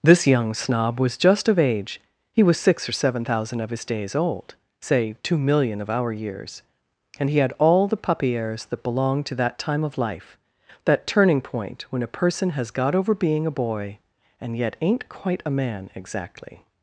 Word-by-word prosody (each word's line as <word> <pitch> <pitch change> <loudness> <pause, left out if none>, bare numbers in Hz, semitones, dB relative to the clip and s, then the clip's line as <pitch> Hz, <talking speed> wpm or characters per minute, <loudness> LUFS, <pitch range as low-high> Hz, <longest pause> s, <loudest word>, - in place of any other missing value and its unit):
This 170 +3 +9
young 120 -5 +3
snob 115 0 -1
was 125 -1 +1
just 195 +4 +4
of 215 -5 +5
age, 115 -10 0 0.3
he 225 - +5
was 170 -6 +5
six 185 -3 +2
or - - -5
seven 125 -4 0
thousand 115 0 -3
of 110 -1 -5
his 115 -1 -6
days 105 -4 -5
old, - - -2 0.3
say 110 -3 0
two 170 - +1
million 135 -7 +1
of 105 - -9
our 120 0 -1
years, 105 -2 -9 0.6
and 140 -1 0
he 150 0 +2
had 130 -3 +3
all 175 +6 +6
the 220 0 -3
puppy 135 -8 0
airs 110 -1 -5
that - - -8
belong 135 +3 0
to 135 - -6
that 125 -1 -1
time 150 0 -2
of 150 -3 -5
life, 110 -9 -5 0.5
that - - +3
turning 185 -9 +5
point 115 -6 -8
when 125 -2 -3
a 115 - -9
person 175 +1 +1
has 125 -7 -5
got 135 +5 0
over 190 +4 +3
being 160 -6 0
a 160 - -1
boy 110 -6 -4 0.4
and 115 -1 -7
yet 120 -2 -3
ain't 210 +10 0
quite 180 -1 -4
a 150 - -2
man 120 -8 -3
exactly. 95 0 -11
130 Hz, 200 wpm, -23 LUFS, 115-160 Hz, 0.6 s, This